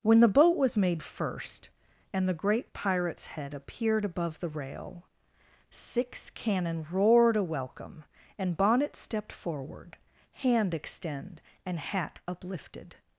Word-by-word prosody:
When 225 Hz, +1 st, +8 dB
the 235 Hz, -, +10 dB
boat 310 Hz, -, +7 dB
was 265 Hz, -4 st, +2 dB
made 180 Hz, -6 st, +2 dB
first -, -, -6 dB, 0.4 s
and 190 Hz, -2 st, 0 dB
the 185 Hz, -, +2 dB
great 205 Hz, +8 st, 0 dB
pirate's 180 Hz, -4 st, -1 dB
head 145 Hz, -2 st, -8 dB
appeared 220 Hz, -, -1 dB
above 170 Hz, -5 st, -3 dB
the 175 Hz, -, -3 dB
rail, 150 Hz, +4 st, -9 dB, 0.7 s
six 245 Hz, +1 st, -3 dB
cannon 175 Hz, -7 st, -2 dB
roared 230 Hz, +5 st, +6 dB
a 210 Hz, -, +3 dB
welcome 155 Hz, 0 st, -6 dB, 0.3 s
and 185 Hz, -4 st, -2 dB
Bonnet 235 Hz, +9 st, +3 dB
stepped 215 Hz, -2 st, -4 dB
forward, 150 Hz, -5 st, -8 dB, 0.3 s
hand 230 Hz, -9 st, +2 dB
extend 160 Hz, +1 st, -6 dB, 0.2 s
and 180 Hz, -2 st, -3 dB
hat 175 Hz, +4 st, -3 dB
uplifted. 180 Hz, -1 st, -9 dB
185 Hz, 130 wpm, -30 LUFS, 165-220 Hz, 0.7 s, the